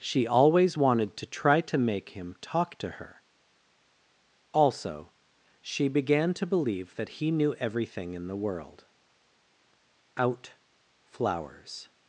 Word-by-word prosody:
She 130 -1 +1
always 155 +8 +6
wanted 120 -7 +2
to - - -8
try 145 +1 +4
to 165 -2 -3
make 110 -8 -1
him 90 -3 -12
talk 170 +1 -2
to - - -7
her. - - -16 1.3
Also 75 0 +1 0.5
she 140 -1 -1
began 145 +4 +2
to 195 +2 -4
believe 115 - -2
that 110 - -8
he 155 +1 0
knew 150 -2 +1
everything 110 -7 -5
in 90 0 -9
the 95 +2 -7
world 95 -8 -7 1.3
out 125 0 -2 0.5
flowers. 75 -7 -6
125 Hz, 125 wpm, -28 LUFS, 95-150 Hz, 1.3 s, always